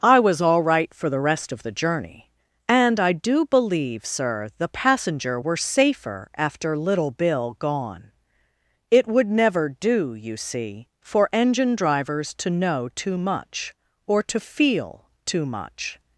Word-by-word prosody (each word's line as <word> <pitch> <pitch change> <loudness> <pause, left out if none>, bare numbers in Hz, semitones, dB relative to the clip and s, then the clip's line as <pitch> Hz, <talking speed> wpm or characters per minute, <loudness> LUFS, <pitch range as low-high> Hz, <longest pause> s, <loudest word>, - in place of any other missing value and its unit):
"I 255 +2 +9
was 190 -8 +3
all 170 0 +5
right 160 0 +2
for 160 - -3
the 135 -2 -2
rest 150 +2 0
of 125 -4 -8
the 115 - -8
journey. 155 - -4 0.4
And 240 -2 +5
I 180 -1 +4
do 250 - +1
believe, 175 - +1
sir, 115 -6 -3
the 170 - -2
passenger 165 - 0
were 165 +7 -2
safer 160 - +1
after 155 +1 -2
little 165 -2 0
Bill 120 -4 -1
gone. 135 - -5 0.8
It 245 0 +7
would 230 0 +3
never 215 -8 +3
do, 185 - -1
you 110 0 -10
see, 115 -1 -7
for 205 -2 +2
engine 245 +2 +3
drivers 150 -5 -1
to 190 - -4
know 175 -8 -1
too 190 -2 -4
much, 185 +1 -4 0.3
or 210 0 +2
to 225 - -3
feel 285 +6 -1 0.2
too 175 -6 -1
much." 110 -7 -8
165 Hz, 150 wpm, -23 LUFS, 135-220 Hz, 0.8 s, I